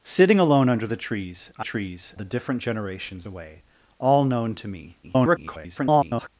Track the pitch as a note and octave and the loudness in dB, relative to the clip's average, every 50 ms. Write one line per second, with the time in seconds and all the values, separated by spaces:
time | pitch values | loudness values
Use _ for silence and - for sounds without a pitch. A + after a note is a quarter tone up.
0 | _ - - - F#3 F#3 A3 G3 F3+ D#3 C#3+ C#3 C3 B2+ B2 A2 A2 G#2+ A2+ A2+ | _ -2 4 4 6 6 8 6 6 6 6 6 6 4 2 2 0 -4 -4 -6
1 | - - A#2 G#2 F#2+ F2+ F2+ - - - _ - G#2+ - - A2+ G2+ F#2 F2+ F2 | -4 -6 -6 -6 -6 -8 -10 -14 -16 -16 _ -12 -10 -6 -6 -6 -6 -6 -10 -12
2 | - - - F2+ G#2 F#2 - B2 - - C3 A#2+ - A#2 A2+ A2 G#2 F#2+ F#2 F#2 | -14 -16 -12 -14 -10 -6 -6 -6 -4 -4 -6 -4 -4 -4 -4 -4 -6 -8 -8 -10
3 | - - G2 F#2 F2 G#2 F#2 F2+ E2 D#2 D#2 E2 _ _ _ _ _ _ _ _ | -12 -12 -14 -14 -14 -14 -14 -14 -16 -16 -18 -20 _ _ _ _ _ _ _ _
4 | B2+ C3 C#3 C#3+ C#3 C3 B2+ A#2 A#2 A2+ A2 - - G#2 F#2+ E2 D2+ E2 - _ | 2 4 4 6 4 4 2 0 -2 -4 -6 -6 -10 -10 -12 -12 -14 -18 -20 _
5 | - F2 - C3 B2+ D#3+ F3 E3 D#3+ - - D#2+ D#2 F2 - - C#3 C3 D3+ D3 | -16 0 2 2 4 4 2 0 -2 -14 -14 -12 -14 -14 -8 -4 0 2 4 2
6 | - - A#2+ A#2 - - _ | 2 0 -4 -6 -6 -8 _